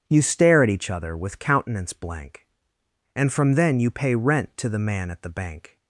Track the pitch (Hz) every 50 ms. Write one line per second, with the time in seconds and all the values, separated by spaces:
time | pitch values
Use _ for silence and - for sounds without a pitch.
0 | _ _ 151 151 143 - - - 170 170 165 151 131 107 98 92 - - 95 87
1 | 82 82 82 82 90 101 - _ - - 143 139 - - 117 101 90 - - _
2 | - 85 85 80 71 67 - - _ _ _ _ _ _ _ _ _ _ _ _
3 | _ _ _ - 139 135 - - 143 139 139 147 170 165 135 123 120 117 - -
4 | 143 135 123 113 113 139 151 143 104 - _ - - 120 104 104 107 107 104 95
5 | 92 87 87 - - 87 82 98 92 87 78 - - - _ _ _